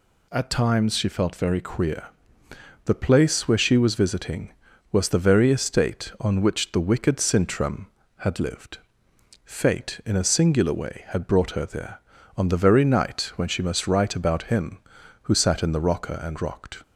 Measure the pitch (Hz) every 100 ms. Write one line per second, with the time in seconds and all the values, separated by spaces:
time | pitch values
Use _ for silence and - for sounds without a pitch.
0 | _ _ _ 123 123 - 117 113 110 -
1 | 101 - 90 - 90 90 - - 85 73
2 | - _ _ _ _ - - - - -
3 | - 131 156 - - 110 - 123 120 -
4 | 95 92 - 82 - _ _ _ _ 104
5 | - 90 95 101 127 135 - - 69 -
6 | - - 104 98 104 - - 92 87 123
7 | - 139 - 110 85 - 73 69 95 _
8 | _ _ 101 87 73 - - - _ _
9 | _ _ _ - _ - 135 90 - -
10 | - 98 90 - 165 139 82 - 78 -
11 | - 92 90 95 87 - - - - -
12 | _ - - - 92 87 98 120 139 120
13 | - - - - 87 - 90 82 - 95
14 | 101 92 85 82 - 117 78 - _ -
15 | - _ - 107 - 85 85 80 85 85
16 | - - 82 78 80 - - - _